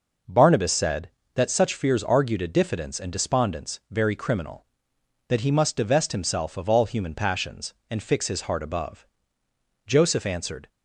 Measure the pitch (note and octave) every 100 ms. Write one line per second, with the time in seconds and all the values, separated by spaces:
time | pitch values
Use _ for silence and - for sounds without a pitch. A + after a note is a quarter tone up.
0 | _ _ - F#2+ D#3 C#3 F2 - E2+ D2+
1 | - _ _ - B2 - F#3 - C#3 B2
2 | - C3 C3 G#2 E2+ A#2+ F#3 E2+ C#2+ -
3 | F#2+ F#2 - C3 A#2 D#2+ - - _ G#2
4 | A2 G2+ - G#2+ D#2 - _ _ _ _
5 | _ _ _ B2 C3 D3 D3+ - G#2+ D3
6 | D3+ G2+ E2+ F#2 D#2 - F2+ A#2 A2 A2+
7 | F2 D2+ G#2 F#2 - - - _ _ A2
8 | - D3 - F#2 - E2+ D#2 E2+ D#2 -
9 | _ _ _ _ _ _ _ _ - C3+
10 | E3+ B2 G#2 F2 - D2 - _